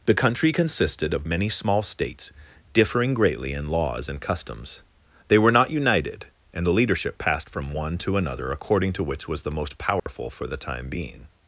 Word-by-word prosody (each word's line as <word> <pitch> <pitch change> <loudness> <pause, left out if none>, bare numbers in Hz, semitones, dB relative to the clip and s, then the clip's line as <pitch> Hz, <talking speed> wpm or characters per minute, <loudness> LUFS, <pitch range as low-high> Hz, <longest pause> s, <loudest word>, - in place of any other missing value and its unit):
The - - +6
country 130 +5 +3
consisted 160 -1 +3
of 75 - -3
many 85 +6 -1
small 105 0 +3
states 90 - -1 0.4
differing 120 +3 +3
greatly 70 - 0
in 70 +1 -7
laws 80 -5 -2
and 70 0 -8
customs. - - -5 0.4
They 105 - +7
were 115 +2 +6
not 120 +4 +5
united, 145 -5 0 0.3
and 85 - -4
the 85 - +3
leadership 110 +1 +2
passed - - -1
from 70 0 -8
one 80 +2 -4
to 95 0 +1
another 80 -10 -3
according 95 0 0
to - - -2
which - - -6
was - - -5
the 75 - -5
most 75 -2 -5
powerful - - -4
for - - -9
the - - -7
time 65 +1 -8
being. 80 - -9
95 Hz, 190 wpm, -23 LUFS, 75-115 Hz, 0.4 s, They